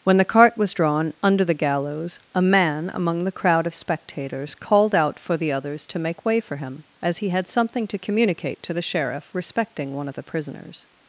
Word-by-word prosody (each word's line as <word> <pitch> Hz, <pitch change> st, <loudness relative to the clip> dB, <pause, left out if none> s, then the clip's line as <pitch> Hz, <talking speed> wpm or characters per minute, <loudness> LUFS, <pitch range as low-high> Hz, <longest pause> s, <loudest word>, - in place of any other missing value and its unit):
When 190 Hz, 0 st, +6 dB
the 190 Hz, -, +6 dB
cart 235 Hz, +3 st, +7 dB
was 205 Hz, -3 st, +1 dB
drawn 155 Hz, -2 st, +1 dB
under 195 Hz, -1 st, +4 dB
the 170 Hz, -, +2 dB
gallows, 145 Hz, +3 st, -2 dB
a 185 Hz, -, +2 dB
man 180 Hz, -3 st, +3 dB
among 170 Hz, -1 st, -1 dB
the 190 Hz, -, -1 dB
crowd 170 Hz, -3 st, +2 dB
of 170 Hz, -, -5 dB
spectators 145 Hz, -4 st, -5 dB
called 210 Hz, 0 st, +3 dB
out 150 Hz, -4 st, +2 dB
for 170 Hz, -, -2 dB
the 160 Hz, -2 st, -1 dB
others 145 Hz, +2 st, -4 dB
to 180 Hz, -, -5 dB
make 165 Hz, +4 st, -5 dB
way 225 Hz, 0 st, +3 dB
for 210 Hz, -10 st, -8 dB
him, 140 Hz, +1 st, -10 dB, 0.2 s
as 170 Hz, 0 st, 0 dB
he 205 Hz, -2 st, -3 dB
had 185 Hz, 0 st, -1 dB
something 235 Hz, 0 st, 0 dB
to 200 Hz, -1 st, -6 dB
communicate 205 Hz, -1 st, -1 dB
to 170 Hz, -, -4 dB
the 175 Hz, -, -3 dB
sheriff 150 Hz, -4 st, -3 dB
respecting 180 Hz, -5 st, -4 dB
one 140 Hz, 0 st, -6 dB
of 135 Hz, -, -8 dB
the -, -, -10 dB
prisoners. 160 Hz, -2 st, -9 dB
170 Hz, 210 wpm, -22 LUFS, 150-195 Hz, 0.2 s, cart